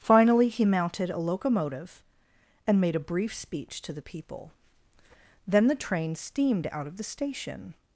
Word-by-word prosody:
Finally 235 +2 +7
he 225 0 +1
mounted 180 -1 +1
a - - -7
locomotive, 170 - -2 0.6
and 205 -3 +4
made 170 -2 +1
a 160 0 -4
brief 195 +6 -2
speech 155 -6 -9
to 160 - -8
the 150 - -11
people; 160 +3 -14 0.9
then 205 +4 +5
the 290 - +4
train 160 - -3
steamed 230 - -1
out 150 -1 -7
of 170 - -13
the 220 - -7
station. 280 +5 -7
185 Hz, 160 wpm, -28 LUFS, 165-225 Hz, 0.9 s, Finally